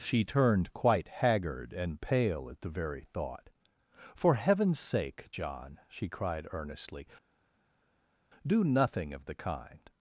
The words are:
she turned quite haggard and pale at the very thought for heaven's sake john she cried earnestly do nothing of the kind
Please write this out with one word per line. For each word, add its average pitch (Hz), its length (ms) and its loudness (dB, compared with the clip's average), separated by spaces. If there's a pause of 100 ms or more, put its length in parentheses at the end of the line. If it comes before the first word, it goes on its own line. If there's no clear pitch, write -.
she 113 220 2
turned 113 480 4
quite 110 340 2
haggard 82 640 0
and 85 280 -4
pale 92 480 0
at 76 120 -16
the 92 80 -6
very 76 340 -6 (100)
thought 67 380 -8 (640)
for 175 180 4
heaven's 180 460 2
sake - 520 -2
john 69 600 -8
she - 180 -8
cried 80 460 -4
earnestly 73 520 -10 (1400)
do 202 180 4
nothing 123 480 2
of 69 140 -12
the 76 100 -8
kind - 540 -8 (100)